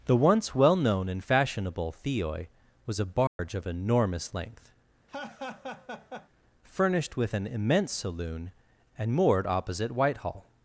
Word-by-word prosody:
The 125 Hz, -, +5 dB
once 175 Hz, -, +4 dB
well 135 Hz, +7 st, +7 dB
known 105 Hz, -, +1 dB
and 95 Hz, +1 st, -6 dB
fashionable 95 Hz, -, 0 dB
Theoi 80 Hz, -, -4 dB, 0.4 s
was 105 Hz, -, -4 dB
a 105 Hz, -, 0 dB
barge 95 Hz, -3 st, -2 dB
of 95 Hz, -3 st, -6 dB
enormous 95 Hz, 0 st, 0 dB
length, -, -, -10 dB, 1.9 s
furnished 185 Hz, -5 st, 0 dB
with 120 Hz, -4 st, -2 dB
an 105 Hz, -1 st, -2 dB
immense 120 Hz, -, +1 dB
saloon 85 Hz, -1 st, -6 dB, 0.5 s
and 110 Hz, +2 st, -2 dB
moored 100 Hz, -, +4 dB
opposite 95 Hz, +4 st, -2 dB
Whitehall. 120 Hz, -7 st, -2 dB
105 Hz, 125 wpm, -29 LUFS, 90-130 Hz, 1.9 s, well